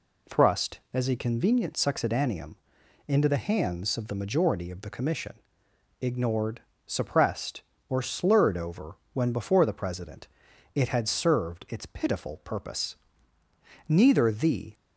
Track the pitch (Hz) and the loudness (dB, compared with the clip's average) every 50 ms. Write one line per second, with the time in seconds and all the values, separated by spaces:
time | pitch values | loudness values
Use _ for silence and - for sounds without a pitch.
0 | _ _ _ _ _ _ - - 143 104 87 - - - - - _ _ - 127 | _ _ _ _ _ _ 4 4 6 6 4 0 -6 -8 -10 -16 _ _ -2 -2
1 | 127 135 127 123 - 123 117 117 147 208 247 247 202 - - - - 143 135 - | 0 0 -2 -2 0 -2 0 2 2 2 2 2 0 -2 -4 -2 -2 -2 -2 -2
2 | - 107 113 127 143 127 104 80 76 76 - _ _ _ _ _ _ _ _ _ | -2 0 0 0 0 0 -2 -4 -8 -12 -14 _ _ _ _ _ _ _ _ _
3 | _ - 143 143 147 143 143 123 - - 214 220 139 95 87 85 95 - - 117 | _ 0 2 2 4 4 2 0 0 -2 0 0 0 -2 -2 -4 -4 -4 -4 -6
4 | 107 110 107 98 98 101 113 151 185 165 107 87 87 87 90 92 - 104 - - | -4 -4 -4 -4 -4 -2 0 2 2 2 0 0 -4 -8 -8 -10 -10 -10 -6 -4
5 | 127 151 160 - - - - - _ _ _ _ _ _ _ _ _ _ _ _ | -2 -2 -2 -4 -6 -10 -12 -14 _ _ _ _ _ _ _ _ _ _ _ _
6 | 127 127 123 123 123 117 110 110 107 110 120 - _ _ _ _ _ - - - | -6 -4 -2 -2 -2 0 0 0 0 -2 -4 -8 _ _ _ _ _ -8 -4 -4
7 | 120 - - 165 147 98 90 - - - - - _ _ _ _ _ _ 135 131 | -4 2 4 4 4 4 0 -6 -10 -12 -12 -16 _ _ _ _ _ _ -4 -4
8 | 123 - - - - 185 214 220 170 113 90 87 85 85 87 - 78 78 - _ | -4 -4 -6 -2 2 4 6 6 6 4 2 0 -6 -6 -8 -10 -12 -14 -14 _
9 | _ _ _ 135 123 123 117 117 - - 185 190 160 110 98 - - 92 87 92 | _ _ _ 0 0 0 0 -2 0 2 4 4 4 4 2 -2 -4 -4 -4 -6
10 | 87 76 69 - - _ _ _ _ _ - - _ _ _ 143 127 - - 120 | -10 -12 -12 -16 -18 _ _ _ _ _ -20 -20 _ _ _ 0 0 2 0 0
11 | 113 - - - - 170 156 117 87 82 87 - - - 120 104 - - _ - | 0 -2 -4 0 2 2 2 2 0 -4 -8 -12 -10 -10 -10 -10 -10 -14 _ -4
12 | - 302 101 87 - - 78 - _ - 113 98 - - - - - - - _ | -2 -2 -2 -2 -4 -10 -12 -12 _ -6 -6 -6 -6 -8 -8 -6 -8 -8 -8 _
13 | _ _ _ _ _ _ _ _ _ _ _ _ _ - - - - - 151 175 | _ _ _ _ _ _ _ _ _ _ _ _ _ -20 -20 -20 -4 0 4 6
14 | 233 277 240 156 120 113 107 107 135 165 131 90 85 95 - _ _ _ _ | 6 6 6 6 4 2 2 2 0 0 0 0 -4 -10 -16 _ _ _ _